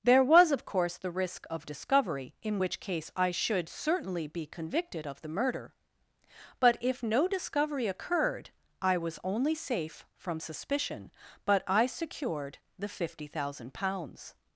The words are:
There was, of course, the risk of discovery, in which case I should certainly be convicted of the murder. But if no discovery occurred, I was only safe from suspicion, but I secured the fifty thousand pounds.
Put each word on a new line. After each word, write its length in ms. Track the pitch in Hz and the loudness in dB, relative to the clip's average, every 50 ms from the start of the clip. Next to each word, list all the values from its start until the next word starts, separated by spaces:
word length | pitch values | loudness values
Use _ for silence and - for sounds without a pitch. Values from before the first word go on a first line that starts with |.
| - | 6
There 200 | 233 247 269 262 | 8 6 6 8
was, 280 | 247 311 349 359 311 | 10 10 8 10 8
of 140 | 302 240 - | 4 -2 -2
course, 320 | - - 190 175 175 - | 0 2 2 2 2 -2
the 140 | - - 180 | -4 -6 -4
risk 340 | 170 185 185 180 - - - - | -2 -2 -2 -2 -4 -12 -8 -8
of 160 | 165 156 - | -8 -8 -6
discovery, 680 | - 143 - - - 269 277 247 202 151 139 131 - _ _ | -8 -12 -12 -2 4 4 4 4 2 -2 -4 -4 -8 _ _
in 180 | - 214 214 | -4 -2 0
which 220 | 196 185 180 - - | 0 0 0 -2 -6
case 320 | - - 185 160 156 - _ | -6 -4 -4 -4 -4 -6 _
I 140 | - 185 180 | 0 0 0
should 360 | 175 - - - 220 185 165 | 0 -2 -2 0 0 0 0
certainly 600 | 170 - - - 302 349 349 254 196 180 175 160 | -4 -10 -4 0 0 0 0 0 -4 -4 -4 -4
be 180 | 151 - 175 156 | -4 -6 -8 -8
convicted 600 | 151 - - 165 160 208 320 349 _ - 165 151 | -8 -8 -8 -6 -2 -2 -4 -4 _ -8 -8 -6
of 160 | 147 135 - | -8 -10 -8
the 80 | - 151 | -8 -6
murder. 440 | 156 185 262 262 - 135 117 - _ _ _ _ _ _ _ _ _ _ _ _ - - - - - _ | -2 0 -2 -2 -2 -4 -10 -12 _ _ _ _ _ _ _ _ _ _ _ _ -20 -20 -20 -20 -2 _
But 180 | 254 240 240 - | 4 4 4 4
if 240 | - 254 247 - - | -2 -2 -2 -2 -2
no 240 | 220 214 247 339 | 0 2 2 2
discovery 600 | 370 381 370 - - - 285 302 294 294 269 247 | 2 -2 -4 -6 -4 0 0 0 0 0 -2 -2
occurred, 640 | 202 185 - - - 349 339 262 170 127 101 - - _ _ _ _ _ _ | -2 -2 -4 -4 -2 0 2 2 0 -2 -4 -10 -16 _ _ _ _ _ _
I 160 | - 190 185 | 0 2 2
was 220 | 175 165 165 160 - - | 2 0 -2 -6 -4 -4
only 320 | 185 196 226 262 302 320 | -2 -2 0 0 0 -2
safe 500 | - - - 254 185 156 160 - - - _ _ | -2 -2 -2 -2 -2 -2 -4 -8 -16 -20 _ _
from 240 | _ - 185 160 | _ -6 -6 -6
suspicion, 720 | 160 - - 156 - - - 180 190 - - 151 110 98 92 _ _ - - - _ _ | -4 -6 -8 -10 -12 -4 -4 -2 -2 -2 -4 -6 -10 -10 -14 _ _ -20 -20 -20 _ _
but 160 | - 202 190 - | 2 2 4 4
I 200 | - 190 208 240 | 2 4 4 4
secured 720 | 254 - - 339 320 - - 294 220 160 147 143 139 - - _ _ _ | 2 0 -6 -6 -6 -4 -4 -2 -2 -2 -2 -4 -6 -8 -14 _ _ _
the 120 | - 190 202 | -8 -8 -8
fifty 380 | - - 175 160 - - 156 | -2 -4 -4 -4 -4 -10 -12
thousand 460 | 147 - 160 143 143 143 - - 135 _ | -6 -4 -2 -2 -2 -4 -6 -12 -12 _
pounds. 600 | - 196 190 196 190 160 110 - - - - - _ _ _ _ | -4 -2 -2 -2 -2 -6 -8 -10 -16 -18 -20 -20 _ _ _ _